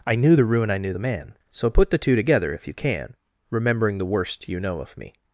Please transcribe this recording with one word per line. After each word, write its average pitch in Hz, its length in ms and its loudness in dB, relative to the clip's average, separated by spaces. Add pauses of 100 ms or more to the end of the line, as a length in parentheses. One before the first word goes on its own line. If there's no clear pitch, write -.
"I 117 100 0
knew 143 200 6
the 139 120 6
ruin 113 260 2
I 98 60 0
knew 95 160 -4
the 90 80 -6
man; 95 360 -6 (160)
So 120 200 -2
put - 220 4
the 165 60 0
two 135 180 2
together, 107 380 0
if - 140 -12
you 73 60 -10
can, 82 420 -6 (360)
Remembering 113 460 0
the 95 80 -4
worst 92 440 -4
you 90 100 -6
know 90 220 -6
of - 160 -14
me. 50 160 -16 (200)